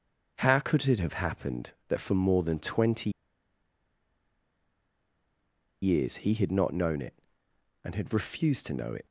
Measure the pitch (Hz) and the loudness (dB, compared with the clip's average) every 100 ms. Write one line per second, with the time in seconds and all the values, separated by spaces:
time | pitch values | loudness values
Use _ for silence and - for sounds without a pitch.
0 | _ _ _ - 131 135 - 156 131 113 | _ _ _ 0 4 4 4 2 4 2
1 | 82 - 87 - - 62 - _ _ - | 0 -2 -4 -4 -6 -6 -8 _ _ -4
2 | - 95 92 92 82 80 - - 113 110 | 0 2 4 4 2 -2 -2 0 2 0
3 | 107 - _ _ _ _ _ _ _ _ | -4 -8 _ _ _ _ _ _ _ _
4 | _ _ _ _ _ _ _ _ _ _ | _ _ _ _ _ _ _ _ _ _
5 | _ _ _ _ _ _ _ _ 95 82 | _ _ _ _ _ _ _ _ 2 2
6 | 62 - 98 107 90 98 80 85 85 73 | 0 -2 -2 0 2 2 0 0 -2 -2
7 | 62 _ _ _ _ _ _ _ - 92 | -6 _ _ _ _ _ _ _ -8 -6
8 | 90 110 - - 160 131 - 65 58 55 | -2 -2 -4 -2 -2 0 -4 -6 -6 -8
9 | - | -10